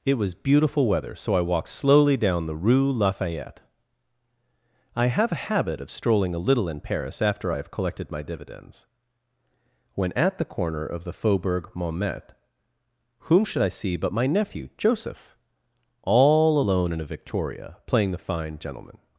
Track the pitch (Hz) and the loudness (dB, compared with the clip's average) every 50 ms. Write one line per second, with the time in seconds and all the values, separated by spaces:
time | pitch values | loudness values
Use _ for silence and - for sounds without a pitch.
0 | _ 135 139 120 104 95 87 _ _ 135 139 147 151 147 - 151 131 110 95 80 | _ 0 0 2 0 -2 -2 _ _ 4 4 4 4 2 2 2 2 2 2 0
1 | - - - - - - 101 90 87 87 87 82 - - - - - 139 143 151 | 0 -4 -12 -8 -2 0 2 2 2 2 0 -2 -2 -4 -10 -2 4 6 6 8
2 | 147 147 139 117 107 95 87 85 82 80 78 78 87 110 127 135 135 139 135 117 | 6 6 2 2 2 2 2 0 -2 -2 -4 0 2 2 4 4 2 0 0 2
3 | 104 95 95 - 95 85 85 76 65 - - - _ _ _ _ _ _ _ _ | 0 0 0 -2 -6 -4 -4 -6 -8 -10 -14 -20 _ _ _ _ _ _ _ _
4 | _ _ _ _ _ _ _ _ _ _ _ _ _ _ _ _ _ _ _ 117 | _ _ _ _ _ _ _ _ _ _ _ _ _ _ _ _ _ _ _ 0
5 | 120 123 120 190 220 233 175 - - - 214 185 117 87 78 - 69 - - - | 0 0 2 0 0 0 -2 -6 -4 -4 -2 -2 0 -2 -4 -6 -8 -12 -12 -4
6 | - 120 113 104 95 90 87 85 87 113 135 123 98 85 76 73 - - 104 80 | 0 2 2 4 2 0 0 -2 2 2 2 2 2 -2 -4 -8 -6 -4 -4 -4
7 | 69 69 - - 110 104 101 - - 92 80 71 - - - - 95 87 - - | -4 -6 -4 0 0 0 0 -2 -4 -4 -4 -4 -6 -8 -6 -4 -4 -4 -4 -6
8 | 87 - 80 76 76 76 85 73 76 - 55 50 50 50 - - _ _ _ _ | -10 -8 -8 -8 -6 -8 -10 -10 -10 -14 -14 -16 -16 -20 -20 -20 _ _ _ _
9 | _ _ _ _ _ _ _ _ _ _ _ _ _ _ _ _ _ _ _ - | _ _ _ _ _ _ _ _ _ _ _ _ _ _ _ _ _ _ _ -2
10 | 95 90 - 120 151 190 - - 160 _ - - 90 82 80 78 78 - - 85 | -2 -2 0 0 -2 -2 -2 -4 -8 _ -4 -4 -4 -2 -2 -4 -6 -6 -8 -8
11 | 87 90 85 - - 110 101 92 92 95 90 90 87 - _ 90 87 85 82 87 | -8 -10 -10 -2 0 2 2 2 2 0 -2 -2 -4 -8 _ -6 -4 -4 -2 -2
12 | 101 95 60 - _ - - _ _ _ _ _ _ _ _ _ _ _ _ _ | -4 -4 -4 -8 _ -18 -20 _ _ _ _ _ _ _ _ _ _ _ _ _
13 | _ _ _ _ _ - 160 190 220 - - 139 110 92 - - - 95 87 80 | _ _ _ _ _ 4 4 4 4 2 0 0 0 0 -2 -4 -4 -2 -2 0
14 | 95 90 90 110 127 131 160 202 208 - - 78 65 67 _ _ - 214 247 - | -2 -2 0 0 0 0 0 0 -2 -2 -6 -12 -12 -12 _ _ 0 0 0 0
15 | - - - - - _ _ _ _ _ _ _ _ _ _ _ _ _ _ _ | -4 -10 -10 -12 -20 _ _ _ _ _ _ _ _ _ _ _ _ _ _ _
16 | _ 92 104 120 135 147 156 156 160 160 156 147 131 101 95 92 90 85 85 80 | _ 2 4 6 6 6 6 4 4 4 2 2 2 2 2 2 2 0 0 -4
17 | 78 76 80 - _ - - 98 82 71 - - 50 - 85 _ _ - - 117 | -4 -6 -8 -10 _ -6 -4 -4 -4 -4 -6 -8 -12 -14 -16 _ _ 0 2 2
18 | 104 95 90 - - - 90 82 80 78 78 78 - 80 65 55 50 - - - | 2 2 -2 -6 -4 -4 -4 -4 -4 -6 -8 -8 -10 -10 -10 -10 -14 -18 -20 -20
19 | _ _ _ | _ _ _